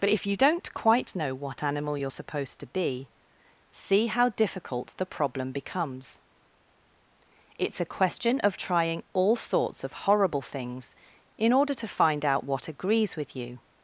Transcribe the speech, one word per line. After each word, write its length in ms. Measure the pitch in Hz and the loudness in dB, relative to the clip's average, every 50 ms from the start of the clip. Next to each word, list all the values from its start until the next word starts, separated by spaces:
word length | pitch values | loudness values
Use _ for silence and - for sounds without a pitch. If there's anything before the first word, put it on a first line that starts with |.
But 80 | - - | 4 2
if 160 | - 190 - | 2 2 0
you 100 | 202 202 | -2 2
don't 400 | 190 262 294 339 339 - - - | 4 4 4 4 2 -4 -8 -10
quite 420 | - - 220 226 254 - - - | 2 4 4 4 4 2 -2 -4
know 200 | 180 156 135 135 | -2 -2 -2 -2
what 280 | 131 143 139 127 - 151 | -4 -6 -8 -6 -2 -2
animal 340 | 143 147 147 147 147 147 | 0 0 0 -2 -2 -4
you're 160 | 143 139 135 | -2 -4 -4
supposed 500 | - - 135 - - 147 139 - - - | -6 -8 -10 -6 -4 -4 -4 -4 -8 -10
to 80 | - | -12
be, 420 | 127 - 185 180 143 131 127 135 _ _ _ _ _ _ _ _ _ _ _ _ _ | -6 -2 -2 0 0 -2 -4 -8 _ _ _ _ _ _ _ _ _ _ _ _ _
see 360 | - - - - 196 208 226 | -10 -10 0 2 4 4 4
how 220 | 226 175 240 247 247 | 2 2 2 2 2
difficult 640 | - - 220 185 - - - - 127 123 - - - | 4 2 0 0 0 -8 -8 -4 -4 -4 -4 -6 -4
the 80 | - - | -6 -6
problem 480 | - - - 151 131 - 131 131 131 123 | -6 0 -2 -2 0 0 -2 -4 -2 -4
becomes. 680 | 139 - - - 185 170 139 127 131 127 - - - _ _ _ _ _ _ _ _ _ _ _ _ _ _ _ _ _ _ _ _ _ _ _ _ _ _ _ | -6 -6 -4 -2 -2 -2 -2 -4 -8 -8 -8 -8 -10 _ _ _ _ _ _ _ _ _ _ _ _ _ _ _ _ _ _ _ _ _ _ _ _ _ _ _
It's 220 | - - - - - | -4 -4 -2 -2 -4
a 60 | 175 | -6
question 560 | - - - 185 180 - - - 233 254 269 | -6 0 0 0 0 2 0 0 0 0 4
of 160 | - 208 185 | 2 0 0
trying 480 | - - - 180 170 165 165 165 165 - _ _ | 0 -4 0 0 2 2 0 -2 -4 -8 _ _
all 240 | 185 185 202 233 | 2 4 4 2
sorts 480 | 233 - - - 165 123 - - - - | 2 0 0 0 2 2 0 -2 -6 -8
of 80 | 139 - | -8 -8
horrible 480 | - - 196 208 208 202 170 151 139 | -2 2 2 4 4 4 2 0 -2
things 540 | 131 - - 139 123 123 123 127 123 - - _ - - - _ _ _ _ | -4 -4 -8 -6 -6 -6 -8 -8 -10 -14 -16 _ -20 -20 -20 _ _ _ _
in 160 | - 214 233 247 | 0 2 4 4
order 200 | 269 285 277 277 | 4 4 2 0
to 140 | - - | -4 -6
find 380 | 196 - - 170 156 151 147 151 | -8 2 2 2 2 4 2 2
out 180 | 143 135 - - | 2 0 0 0
what 240 | 139 135 131 - | -2 -2 -2 -2
agrees 480 | - 143 - - 190 220 226 220 - - | -6 -8 -4 -2 0 2 2 2 0 -2
with 200 | 160 147 - - | -4 -6 -6 -6
you." 240 | 131 120 120 123 120 _ _ _ _ | -8 -8 -8 -10 -14 _ _ _ _